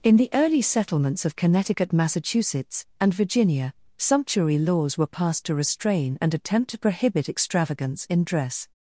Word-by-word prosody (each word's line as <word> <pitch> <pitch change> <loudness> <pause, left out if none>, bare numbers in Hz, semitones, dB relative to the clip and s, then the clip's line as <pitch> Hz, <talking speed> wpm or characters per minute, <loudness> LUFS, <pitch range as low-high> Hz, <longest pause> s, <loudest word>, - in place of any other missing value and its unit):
In 225 -2 +8
the 250 +2 +2
early 300 0 +3
settlements 180 - 0
of 155 -2 -2
Connecticut, 185 +1 +1
Massachusetts, 165 - -1
and 195 -1 +4
Virginia, 180 - +1 0.2
sumptuary 205 - +2
laws 155 -3 0
were 155 -2 -1
passed 170 -3 -2
to 160 - -2
restrain 145 - -1
and 160 -1 +1
attempt 220 +10 -1
to 230 - -8
prohibit 205 - 0
extravagance 150 -5 -2
in 175 -1 +2
dress. 150 -7 -3
175 Hz, 150 wpm, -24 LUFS, 150-215 Hz, 0.2 s, In